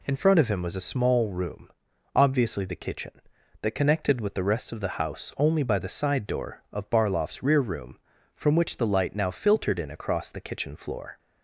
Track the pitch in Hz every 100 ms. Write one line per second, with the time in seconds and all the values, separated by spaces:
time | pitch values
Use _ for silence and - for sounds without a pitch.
0 | - 135 190 185 113 95 87 92 - 127
1 | 123 123 110 90 85 76 85 _ _ _
2 | _ - 139 131 117 - 95 90 - 82
3 | - - _ _ _ _ 110 - 143 160
4 | - 123 104 - 95 113 - 110 98 -
5 | 80 73 - - 151 160 123 101 95 -
6 | 147 139 104 76 58 - _ 104 - 113
7 | 107 87 78 - 135 151 120 76 62 -
8 | _ _ _ _ 147 156 170 - 110 98
9 | 92 104 95 - 208 214 - 95 73 73
10 | - 85 - - - - - 73 - 64
11 | 50 - _ _